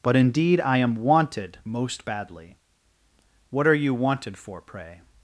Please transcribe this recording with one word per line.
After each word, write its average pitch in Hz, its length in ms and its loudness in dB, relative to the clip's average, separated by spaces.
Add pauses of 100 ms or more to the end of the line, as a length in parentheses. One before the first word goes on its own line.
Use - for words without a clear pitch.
"But 123 120 2
indeed 147 460 4
I 131 160 0
am 120 180 0
wanted 113 680 0
most 120 420 -8
badly!" 92 500 -12 (920)
"What 143 180 0
are 156 60 6
you 143 200 0
wanted 127 440 -2
for, 92 240 -16
pray?" 87 380 -18 (240)